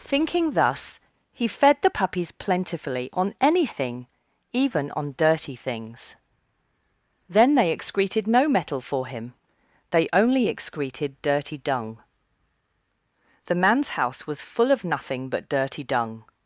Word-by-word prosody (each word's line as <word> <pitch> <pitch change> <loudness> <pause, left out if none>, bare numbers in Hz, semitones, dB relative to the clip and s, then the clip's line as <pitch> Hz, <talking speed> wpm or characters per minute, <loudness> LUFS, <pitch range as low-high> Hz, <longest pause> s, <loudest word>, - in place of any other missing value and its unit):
Thinking 320 +3 0
thus, - - +1 0.3
he 235 - -2
fed 285 +5 +4
the 380 - +5
puppies 185 - -2
plentifully 170 -9 -3
on 185 +2 -1
anything, 145 - +1 0.4
even 240 - 0
on 145 -2 -5
dirty 155 -2 +2
things. 115 -2 -8 1.1
Then 230 +10 +6
they 240 - +4
excreted 195 +5 0
no 250 +6 +4
metal 155 - 0
for 130 0 -4
him. 120 -1 -10 0.6
They 165 -1 +3
only 235 +5 +4
excreted 140 -1 -4
dirty 145 +1 -1
dung. 115 -5 -4 1.5
The 175 - +1
man's 215 +11 +4
house 125 0 -2
was 150 -2 -6
full 235 +3 +1
of 255 -8 +2
nothing 135 -5 -4
but - - -5
dirty 135 +1 -2
dung. 110 -3 -3
160 Hz, 130 wpm, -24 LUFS, -, 1.5 s, Then